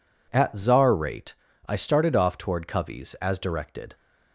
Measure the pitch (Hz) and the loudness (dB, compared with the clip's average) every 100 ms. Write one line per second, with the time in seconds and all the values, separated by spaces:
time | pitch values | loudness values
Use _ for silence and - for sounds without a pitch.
0 | _ _ _ 123 135 101 101 127 135 92 | _ _ _ 0 0 0 4 6 6 2
1 | 73 55 - - _ _ - 104 - 143 | -2 -6 -12 -20 _ _ -6 -4 2 2
2 | 165 123 92 - - 87 80 98 82 57 | 4 2 2 0 -4 -4 -2 -4 -4 -10
3 | 85 - 92 95 95 80 - - 55 - | -12 -6 -4 -2 -2 -4 -6 -12 -14 -18
4 | _ _ _ | _ _ _